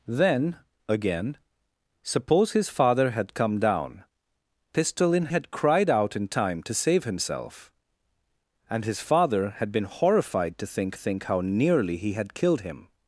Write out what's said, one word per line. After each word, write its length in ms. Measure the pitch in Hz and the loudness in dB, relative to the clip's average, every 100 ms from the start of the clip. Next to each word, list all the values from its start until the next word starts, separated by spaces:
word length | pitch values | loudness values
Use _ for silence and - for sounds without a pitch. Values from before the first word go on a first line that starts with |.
| - | -6
Then, 500 | 123 185 131 160 170 _ _ - | 0 2 2 -2 -4 _ _ -2
again, 480 | 110 104 85 110 147 _ _ _ _ _ _ | 0 0 -2 -4 -10 _ _ _ _ _ _
suppose 480 | - 135 - 165 214 | -4 -4 2 4 4
his 180 | 220 196 | 2 -2
father 420 | - 127 123 131 | 2 4 4 2
had 220 | 113 98 | 0 -4
come 260 | - 110 104 | -2 0 2
down, 440 | 107 90 69 90 - _ _ _ _ _ _ | 2 2 -4 -10 -20 _ _ _ _ _ _
pistol 400 | - 160 - 175 | -2 -2 2 2
in 140 | 175 175 | 2 0
had 200 | 170 - | -2 -4
cried 400 | - 147 170 196 | 0 2 4 4
out 260 | 113 104 104 | 2 2 -2
in 120 | 101 | -4
time 340 | - 98 85 | 0 -2 -2
to 100 | - | -4
save 300 | 110 - 180 | -2 0 0
himself, 680 | 117 90 - 67 58 - - _ _ _ _ _ _ _ _ _ _ | 0 -6 -4 -6 -8 -14 -20 _ _ _ _ _ _ _ _ _ _
and 140 | 113 | -4
his 160 | 110 104 | -4 -6
father 500 | - 160 165 104 101 | 2 2 4 2 -2
had 220 | - 107 | -4 -4
been 120 | 107 | -2
horrified 760 | 95 - 175 208 - 95 85 - | -4 0 2 2 0 -2 -2 -4
to 80 | 101 | -8
think 300 | - 98 | -4 -4
think 300 | - 107 95 | -4 -4 -4
how 180 | - 95 | -2 -2
nearly 560 | 92 101 156 165 92 85 | 0 0 2 2 0 -4
he 160 | 104 | -4
had 200 | 101 98 | -4 -6
killed 280 | - 175 147 | -2 0 0
him? 260 | 92 71 - _ | -4 -14 -18 _